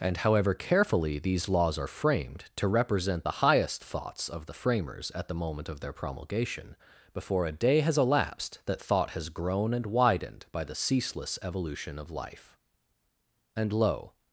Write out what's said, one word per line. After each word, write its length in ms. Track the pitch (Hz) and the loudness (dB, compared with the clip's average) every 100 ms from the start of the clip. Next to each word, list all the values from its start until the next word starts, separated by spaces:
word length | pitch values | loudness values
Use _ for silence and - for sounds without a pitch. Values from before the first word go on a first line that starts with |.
And 160 | 92 87 | 0 2
however 380 | 113 - 98 | 4 4 4
carefully 640 | 92 - 180 208 95 78 73 | 0 2 4 4 2 2 0
these 280 | 90 92 - | 0 0 2
laws 300 | 90 85 78 | 4 4 2
are 100 | 69 | -6
framed 580 | - 151 120 64 - - | -2 0 0 -2 -12 -12
to 120 | - 101 | -2 2
represent 580 | 110 127 98 90 85 | 2 2 0 0 0
the 200 | 80 - | -2 2
highest 400 | 139 143 90 - | 4 4 2 -4
thoughts 460 | - - - - - | -6 -6 -6 -8 -8
of 180 | 82 76 | -8 -10
the 60 | |
framers 580 | - 127 117 76 - - | -2 0 0 -2 -6 -8
at 160 | 87 - | -8 -4
the 80 | |
moment 340 | 85 82 73 73 | -4 -2 -4 -6
of 120 | 73 | -6
their 120 | 71 | -8
promulgation, 840 | - 73 67 - 104 120 - 82 - - - - | -6 -6 -6 -4 -2 -2 -6 -12 -18 -20 -20 -12
before 320 | 95 - 92 | -10 0 0
a 80 | 82 | 0
day 280 | 78 120 151 | 2 4 4
has 180 | 147 143 | 4 2
elapsed 640 | 127 143 92 - - - - | 4 4 2 -4 -12 -8 -4
that 140 | 92 | -4
thought 300 | - 98 - | 0 0 2
has 180 | 87 78 | -4 -8
grown 460 | 80 87 95 110 | -4 -2 0 0
and 120 | 120 107 | -2 0
widened 600 | 117 123 92 58 53 - | 4 4 4 -2 -12 -8
by 100 | 85 | -6
the 140 | 76 - | -6 -6
ceaseless 600 | - 131 - - - - | 0 0 0 -6 -8 -6
evolution 560 | 92 92 82 73 - 76 | -4 -4 -4 -6 -8 -8
of 140 | 76 | -8
life; 440 | 78 53 - - _ _ _ _ _ _ _ _ _ _ 110 | -8 -8 -12 -20 _ _ _ _ _ _ _ _ _ _ -4
and 160 | 107 | 0
lo! 400 | 107 107 64 - _ _ | 2 2 0 -8 _ _